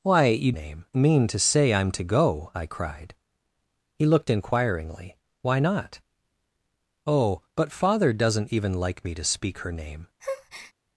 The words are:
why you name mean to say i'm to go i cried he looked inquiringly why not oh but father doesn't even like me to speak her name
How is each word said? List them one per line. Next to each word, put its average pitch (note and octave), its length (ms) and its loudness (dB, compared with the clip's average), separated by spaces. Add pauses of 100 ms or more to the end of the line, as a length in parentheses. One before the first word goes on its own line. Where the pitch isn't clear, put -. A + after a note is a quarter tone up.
why F3 240 6
you A#2 240 2
name D2+ 440 -10
mean C3+ 320 4
to G#2 120 -2
say C#3+ 340 4
i'm G2 180 2
to - 120 -8
go F2+ 500 0
i E2+ 140 -6
cried - 480 -10 (800)
he D3+ 100 0
looked D3+ 240 2
inquiringly F#2 880 -2 (240)
why B2+ 180 0
not D#3+ 420 -2 (1040)
oh A#2+ 340 2 (140)
but D3+ 180 -2
father F#3+ 400 2
doesn't A2 400 0
even G2+ 220 0
like F2+ 280 -4
me E2+ 120 -6
to D#2+ 100 -8
speak - 340 -4
her F2 140 -8
name D#2 360 -12 (880)